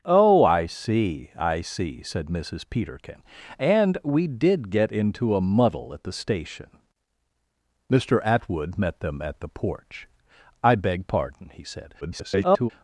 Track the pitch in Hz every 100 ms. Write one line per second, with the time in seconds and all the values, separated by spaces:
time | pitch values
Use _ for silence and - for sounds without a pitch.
0 | - 185 214 190 104 85 82 - - 113
1 | 101 71 - - 85 82 - - 87 64
2 | - - 78 85 78 85 - 120 98 -
3 | - - _ - - - 139 214 202 185
4 | 143 147 175 117 165 190 101 107 107 104
5 | 104 - 117 101 92 104 123 - 123 139
6 | - - - 98 - - - _ _ _
7 | _ _ _ _ _ _ _ _ _ 131
8 | - 117 107 117 - 85 76 92 90 -
9 | 85 71 76 - - - 98 - _ -
10 | - _ _ _ _ _ 120 117 92 90
11 | 92 - 67 - 78 - 73 - 71 -
12 | 85 - - 190 185 196 120 -